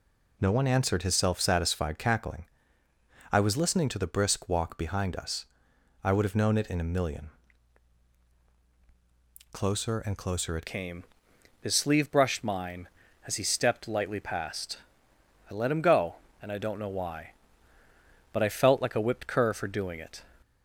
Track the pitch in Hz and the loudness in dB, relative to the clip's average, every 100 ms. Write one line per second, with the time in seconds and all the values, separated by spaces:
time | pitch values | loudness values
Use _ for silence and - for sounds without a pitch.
0 | _ _ _ _ 98 113 135 131 127 92 | _ _ _ _ 2 4 4 4 2 0
1 | 95 - 92 87 - 87 85 - 78 78 | 2 2 2 0 2 2 2 -2 -4 -2
2 | 120 113 - 73 - _ _ _ _ _ | 0 0 -2 -10 -14 _ _ _ _ _
3 | _ - - 104 104 110 175 190 139 98 | _ -20 2 4 4 2 0 2 0 0
4 | 90 - 101 - - 87 82 - 82 98 | -2 0 0 0 0 0 0 -4 -4 -2
5 | 98 - - - - _ _ _ _ _ | -2 -4 -8 -8 -10 _ _ _ _ _
6 | 95 98 101 107 107 110 107 87 82 90 | 0 2 2 2 4 2 0 -2 -2 0
7 | 85 71 80 _ _ _ _ _ _ _ | -2 -4 -12 _ _ _ _ _ _ _
8 | _ _ _ _ _ _ _ _ _ _ | _ _ _ _ _ _ _ _ _ _
9 | _ _ _ - - - 98 101 - 113 | _ _ _ -20 -18 -2 -2 0 -2 -4
10 | 107 98 95 90 - 82 - 104 90 87 | -4 -4 -2 -2 -2 -6 -6 -8 -8 -10
11 | - _ _ _ _ _ 110 - 143 151 | -16 _ _ _ _ _ -2 0 4 2
12 | 143 147 131 - 113 95 90 87 90 _ | 4 4 4 0 -4 -4 -6 -10 -14 _
13 | - _ - - 95 - 123 - - 107 | -20 _ -8 -6 -2 2 2 2 -4 -2
14 | 95 104 - 87 78 - - - - _ | -2 -6 -4 -6 -6 -8 -10 -12 -16 _
15 | _ _ _ _ - 101 123 156 165 143 | _ _ _ _ -14 -4 -2 2 4 4
16 | 85 - - _ 101 104 107 101 104 95 | 2 -6 -20 _ -10 -6 -4 -4 -6 -4
17 | 90 82 82 _ _ _ _ - - _ | -6 -8 -14 _ _ _ _ -20 -20 _
18 | _ - _ 110 104 - 131 135 123 113 | _ -20 _ 0 0 4 6 6 2 0
19 | 110 123 - - 117 101 107 104 92 82 | 0 -2 -2 2 2 0 -4 -4 -4 -8
20 | 78 - - - _ _ | -12 -16 -20 -20 _ _